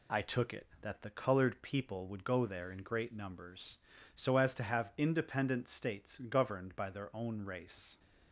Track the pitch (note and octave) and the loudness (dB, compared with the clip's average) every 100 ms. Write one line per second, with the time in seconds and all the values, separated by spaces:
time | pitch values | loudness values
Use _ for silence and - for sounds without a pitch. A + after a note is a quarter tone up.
0 | - G#2+ G2+ B2 A2+ G2+ - - G#2+ - | 0 0 2 0 0 -4 -12 -10 -8 -8
1 | F2+ - - C3+ B2+ - - C#3 - F#2+ | -10 -2 4 6 6 2 -2 -2 -2 -6
2 | F#2 G2 F#2 B2+ A2+ F#2 F2+ F#2+ F#2+ A2+ | -6 -6 0 2 2 -2 -6 -8 -4 -2
3 | A#2 G#2+ G2 F2 F2 F#2 - - _ - | -2 -6 -8 -8 -12 -12 -12 -14 _ -20
4 | - - - C3 C3 - G#2+ A#2 A#2 - | -20 -2 4 6 6 2 0 0 0 2
5 | D3 D#3+ - D#3 C3 B2+ A#2+ - B2+ G2 | 4 4 2 0 2 0 0 -2 -2 -4
6 | - - A#2+ C3+ B2 G2 F#2 - G2 F#2+ | -8 -10 2 4 4 0 -6 -4 -4 -4
7 | G2+ A2 A#2 G#2+ G2 F#2 E2+ - - - | -6 -4 -2 -2 -4 -6 -8 -8 -8 -10
8 | - - - | -18 -20 -20